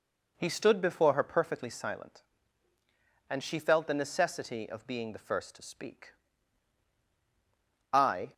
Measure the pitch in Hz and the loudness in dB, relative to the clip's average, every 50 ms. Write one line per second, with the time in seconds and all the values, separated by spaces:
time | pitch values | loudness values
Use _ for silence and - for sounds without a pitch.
0 | _ _ _ _ _ _ _ _ 170 170 - - - 208 220 190 185 180 - - | _ _ _ _ _ _ _ _ -4 -4 -4 2 4 4 4 4 0 -2 2 4
1 | 165 147 131 143 131 - - 170 151 - 147 - - 117 - - - 110 98 - | 4 6 6 4 0 2 2 0 0 0 -4 -6 -6 -12 -10 -8 -6 -6 -6 -8
2 | - - _ - _ _ _ _ _ _ _ _ _ _ _ _ _ _ _ _ | -12 -18 _ -20 _ _ _ _ _ _ _ _ _ _ _ _ _ _ _ _
3 | _ _ _ _ _ _ 135 139 - - 165 156 - - 160 160 151 156 147 143 | _ _ _ _ _ _ -8 -6 -6 -6 -6 -2 2 4 4 4 4 0 -2 -2
4 | 143 139 - - 175 160 - - 127 - 127 113 107 - - - - - 127 120 | -2 -2 0 0 0 0 0 -10 -10 -8 -8 -8 -8 -8 -10 -12 -8 -8 -6 -6
5 | 113 110 101 - - - 107 90 - - - - - - - _ - - - _ | -6 -6 -10 -12 -6 -4 -4 -4 -4 -6 -20 -18 -18 -18 -14 _ -14 -14 -14 _
6 | - - _ _ _ _ _ _ _ _ _ _ _ _ _ _ _ _ _ _ | -20 -20 _ _ _ _ _ _ _ _ _ _ _ _ _ _ _ _ _ _
7 | _ _ _ _ _ _ _ _ _ _ _ _ _ _ _ _ _ _ - 139 | _ _ _ _ _ _ _ _ _ _ _ _ _ _ _ _ _ _ 4 6
8 | 139 123 95 90 107 135 - | 6 6 2 -2 -6 -8 -10